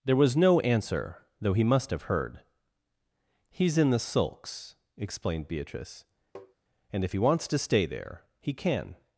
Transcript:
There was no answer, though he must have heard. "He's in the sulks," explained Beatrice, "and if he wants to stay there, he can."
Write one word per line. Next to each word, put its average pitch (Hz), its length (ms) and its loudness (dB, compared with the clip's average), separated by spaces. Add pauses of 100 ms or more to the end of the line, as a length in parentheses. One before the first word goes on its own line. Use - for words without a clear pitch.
There 131 120 2
was 135 200 4
no 175 260 6
answer, 92 600 -2 (200)
though 101 140 2
he 110 100 4
must 127 260 2
have 82 120 -4
heard. 64 360 -4 (1120)
"He's 170 260 0
in 147 140 4
the 120 80 2
sulks," - 760 -4 (200)
explained 82 520 -6
Beatrice, - 560 -10 (880)
"and 98 120 -2
if 90 80 -4
he 98 80 -2
wants 147 260 2
to 151 140 -2
stay 98 260 2
there, 64 380 -12 (160)
he 147 120 -6
can." 113 440 -4 (220)